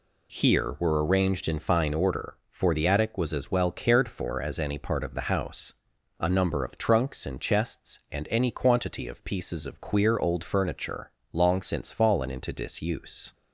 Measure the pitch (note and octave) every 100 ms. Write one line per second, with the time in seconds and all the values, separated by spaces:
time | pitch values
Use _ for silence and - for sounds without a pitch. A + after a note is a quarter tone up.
0 | _ _ _ - - D#2+ A#1 C#2 E2+ D#2
1 | D2+ F#2+ F#2+ F#2 - D#2 - F2 D#2 D2+
2 | F#2 - - _ _ - F#2 D2+ E2 G2+
3 | A2 - D#2+ D2+ - F#2 F2+ - - A#2+
4 | B2+ - A#1+ B1+ D2+ C#2+ D2 C#2+ - D2
5 | C2 B1+ B1 F2+ - - - - _ _
6 | _ _ E2+ F#2 F2+ D#2 C2 - - A2+
7 | C3+ - - B1+ - G#2 A#2 - - -
8 | _ C#2+ D2 A2+ B2+ - C3 A#2+ F2 -
9 | - - - F#2+ - E2 C#2 - - G#2
10 | G#2 A#2 F2 F2 - G2 F#2 - - -
11 | - _ _ E2 F2 F#2 - D2 - -
12 | A2+ F2 C2 C2 - C#2 A#1 - E2 D2+
13 | - - - _ _